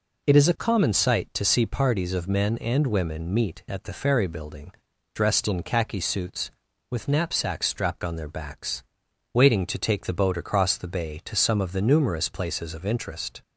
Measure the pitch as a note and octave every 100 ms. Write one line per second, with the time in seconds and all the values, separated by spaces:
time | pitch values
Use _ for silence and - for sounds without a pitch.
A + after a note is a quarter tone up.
0 | _ _ - C#3+ D3 E3 - A#3 C#3+ G2
1 | - A2 - - G2+ - A2+ - C3+ G2+
2 | F2+ F#2 E2+ G2 G2+ A#2 A#2 C3 C#3+ G#2
3 | E2+ D#2+ E2 G#2 G2+ - - G2 - -
4 | C#3 C3+ F#2 D#2+ D2+ D2 E2+ - _ _
5 | _ - G#2+ - - F#2 - A#2 A2 G2+
6 | - G2+ F2+ - - _ _ _ _ A#2+
7 | - C#3+ E3+ - G2 E2 - - F#2 -
8 | F2 E2 D2+ E2 D#2 - - - _ _
9 | _ _ _ A#2 C3+ G#2+ F2+ G2 - G#2
10 | - F2+ F#2+ F2 - G2+ F#2 - F2+ F2+
11 | D#2+ D#2 - - - G#2+ F2+ F#2 G#2+ D#3+
12 | B2+ D#2+ - - F2 - E2 E2 F#2 A#2
13 | - D2 - - _